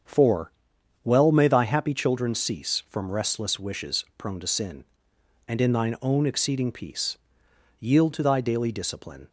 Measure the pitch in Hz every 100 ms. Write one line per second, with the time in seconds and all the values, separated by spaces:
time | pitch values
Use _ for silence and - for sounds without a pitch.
0 | _ - 131 90 82 _ _ _ _ _
1 | 117 123 156 151 147 127 113 147 151 135
2 | 131 127 120 113 - 90 - - _ 107
3 | 95 101 107 - 104 - 101 98 71 -
4 | - - 107 95 90 - 101 69 - _
5 | _ _ _ _ - 117 123 120 113 117
6 | 131 139 147 - - 135 123 - 80 -
7 | - - _ _ _ _ _ _ 110 147
8 | 160 139 143 135 117 117 120 101 90 73
9 | - 69 67